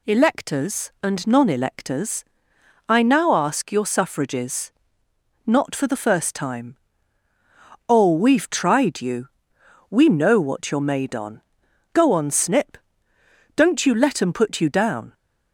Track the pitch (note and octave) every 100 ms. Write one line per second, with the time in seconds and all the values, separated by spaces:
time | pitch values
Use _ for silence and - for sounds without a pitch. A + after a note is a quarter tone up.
0 | - G#3+ D4+ - - C#3+ D#3+ - - _
1 | G3 G3 A3 C4 B3 B2+ B2+ - - C3+
2 | - - - _ _ _ _ _ - A3+
3 | A#3 D4 E4+ F#3+ D3 - - G3+ G3+ -
4 | F#3 - C#3 B2+ B2 - - _ _ _
5 | _ _ _ _ - B3 - - C4+ C4+
6 | A#3 F3+ - - C#3 A#2+ A#2+ B2+ _ _
7 | _ _ _ _ _ _ - - - A#3
8 | F#3+ D#3+ A#3+ B3+ - - F3 B3 C4+ -
9 | B2 B2 B2+ _ _ _ _ _ _ G#3
10 | D#4+ D#3+ E3 A3+ C#3 - - D3 C#3+ C#3
11 | C3 A#2 G#2+ A2 _ _ _ _ _ E4
12 | E4 F3 D3 - - F3 - - _ _
13 | _ _ _ _ _ - E4 D4 C#4+ A3+
14 | C#4+ - F3+ - A3 - D#3 F#3 A3 B2+
15 | A#2 _ _ _ _